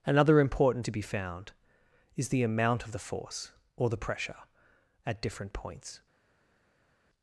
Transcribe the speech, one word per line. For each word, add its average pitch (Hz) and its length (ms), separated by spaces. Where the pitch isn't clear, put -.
Another 147 360
important 131 480
to 110 120
be 107 80
found 95 500
is 135 140
the 131 160
amount 113 400
of 110 80
the 98 80
force, - 500
or 123 140
the 110 80
pressure, - 460
at 104 160
different 101 320
points. - 480